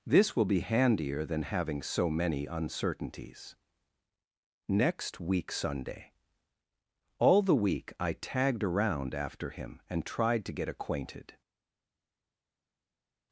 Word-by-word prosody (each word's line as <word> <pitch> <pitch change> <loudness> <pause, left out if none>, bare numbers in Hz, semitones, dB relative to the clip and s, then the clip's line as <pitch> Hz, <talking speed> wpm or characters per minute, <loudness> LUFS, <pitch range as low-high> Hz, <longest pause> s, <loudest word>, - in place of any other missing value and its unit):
This 210 +2 +6
will 110 - +4
be 95 -3 +2
handier 100 - +2
than 80 -1 -2
having 70 -1 -3
so 85 - 0
many 80 -3 -1
uncertainties. 80 -2 -5 1.1
NEXT - - +1
WEEK 90 0 -1
SUNDAY. 70 -2 -5 1.1
All 205 +2 +7
the 190 -5 +5
week 105 -7 0
I - - 0
tagged 130 -3 -1
around 90 -8 0
after - - -5
him - - -11
and 85 - -3
tried 115 +4 0
to - - -6
get - - -4
acquainted. 70 -2 -6
90 Hz, 115 wpm, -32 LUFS, 75-115 Hz, 1.1 s, All